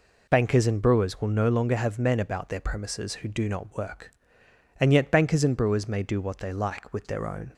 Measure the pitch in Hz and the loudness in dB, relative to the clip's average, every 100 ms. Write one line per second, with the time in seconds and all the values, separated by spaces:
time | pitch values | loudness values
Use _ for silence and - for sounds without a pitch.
0 | _ _ _ 131 120 131 113 107 113 120 | _ _ _ 2 4 4 4 2 4 4
1 | 92 - 107 107 110 117 120 120 117 107 | 2 -2 -2 2 2 2 0 0 -2 0
2 | 123 120 98 92 - 95 - 104 104 - | 0 0 -2 -6 -6 -6 -6 -6 -8 -8
3 | 107 - 110 104 107 98 104 - 101 - | -8 -8 -6 -2 -2 -4 -6 -8 -8 -10
4 | - _ _ _ _ _ _ - 135 143 | -20 _ _ _ _ _ _ 0 4 4
5 | 135 156 156 156 143 123 110 104 104 101 | 4 2 2 2 2 2 0 0 -2 -6
6 | 95 101 95 95 95 95 101 - - 104 | -2 -4 -4 -8 -8 -4 -4 -6 -10 -10
7 | - 104 107 101 107 | -6 -6 -6 -8 -12